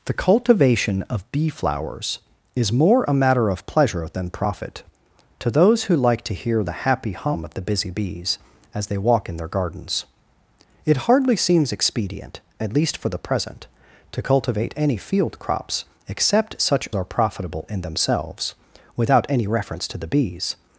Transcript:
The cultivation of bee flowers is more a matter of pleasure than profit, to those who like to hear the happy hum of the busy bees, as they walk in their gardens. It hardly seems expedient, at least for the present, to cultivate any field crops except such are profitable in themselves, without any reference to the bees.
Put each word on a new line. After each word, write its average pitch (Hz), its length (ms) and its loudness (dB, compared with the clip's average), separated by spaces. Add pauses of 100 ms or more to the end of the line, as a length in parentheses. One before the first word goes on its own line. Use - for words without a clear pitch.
The - 80 -2
cultivation 143 880 4
of - 280 -6
bee 156 180 0
flowers 76 680 -4 (360)
is 113 180 0
more 185 300 4
a 143 100 0
matter 131 360 4
of 92 180 -2
pleasure 92 440 0
than 90 200 -6
profit, - 500 -6 (560)
to - 140 -2
those 196 320 6
who - 120 2
like 120 280 2
to - 100 -6
hear 113 300 0
the 87 240 -4
happy 123 240 0
hum 87 340 -4
of 78 80 -14
the 95 80 -8
busy 95 300 -2
bees, 87 480 -4 (340)
as 104 140 -4
they 101 100 -4
walk 113 320 2
in 85 80 -6
their 82 100 -6
gardens. 87 580 -4 (800)
It 147 180 2
hardly 262 300 4
seems 170 360 2
expedient, 90 680 -6 (200)
at 104 140 -4
least 151 240 0
for - 120 -4
the 92 100 -4
present, - 480 -6 (460)
to - 100 -4
cultivate 120 520 2
any 147 220 0
field 175 400 -2
crops - 480 -4 (220)
except - 520 0
such - 360 0
are 95 100 0
profitable 90 640 -2
in 98 140 -4
themselves, 82 720 -4 (420)
without 120 320 4
any 123 160 2
reference 104 440 -4
to - 100 -8
the 80 80 -6
bees. 95 480 -2 (240)